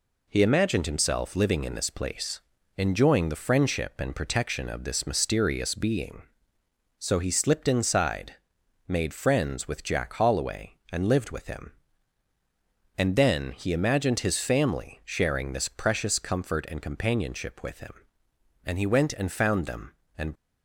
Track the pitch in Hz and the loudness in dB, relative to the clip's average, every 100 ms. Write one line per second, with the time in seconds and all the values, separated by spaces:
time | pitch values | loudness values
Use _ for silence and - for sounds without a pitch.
0 | _ _ _ 104 101 151 196 98 78 76 | _ _ _ 4 6 6 4 0 0 0
1 | - 64 60 90 101 85 64 58 - - | 0 0 -2 2 2 2 -2 -4 -6 -4
2 | 67 - - - _ _ _ - 98 92 | -6 -6 -8 -10 _ _ _ -2 0 6
3 | 143 127 80 76 - 131 139 - 57 - | 6 6 2 -2 2 4 4 0 -6 -4
4 | 67 67 - 117 120 - 62 58 65 65 | -6 -4 -2 -2 -2 -6 -6 -6 -6 -6
5 | - 69 - 110 98 65 64 - 107 107 | -4 -2 0 2 2 0 -4 -2 -2 -2
6 | 62 - - _ _ _ _ _ _ _ | -6 -12 -20 _ _ _ _ _ _ _
7 | - 92 90 - - 156 - 123 113 98 | 0 0 2 0 2 2 2 2 2 2
8 | 80 52 - - _ _ _ _ - 90 | 0 -4 -10 -20 _ _ _ _ -4 -2
9 | 80 - 135 135 71 67 - 73 - 73 | -2 0 2 2 0 -4 -6 -8 -2 -4
10 | 60 - 117 98 64 50 52 _ _ 85 | -4 2 2 2 -2 -8 -14 _ _ -2
11 | 95 135 - 78 - - - _ _ _ | 2 2 0 -12 -10 -12 -14 _ _ _
12 | _ _ _ _ _ _ _ _ _ - | _ _ _ _ _ _ _ _ _ 0
13 | 95 101 135 76 67 - 95 82 104 139 | 2 4 4 2 -2 -6 -2 0 2 2
14 | 135 120 95 - - 131 147 69 55 - | 0 0 0 -2 2 2 2 0 -6 -18
15 | - - 85 69 67 67 - - 110 110 | -10 -2 0 0 -4 -6 -6 -2 -2 0
16 | 104 - - 92 90 80 - 78 76 73 | -2 -2 -2 -4 -2 -4 -4 -10 -8 -4
17 | 110 120 71 - - - 62 - - - | 0 0 -2 -6 -10 -10 -14 -12 -18 -18
18 | _ _ _ _ _ _ - 90 101 123 | _ _ _ _ _ _ -6 -2 2 4
19 | 151 - 95 - 110 104 71 58 53 _ | 2 0 -4 0 2 2 0 -8 -12 _
20 | _ - 78 - _ _ | _ -6 -6 -6 _ _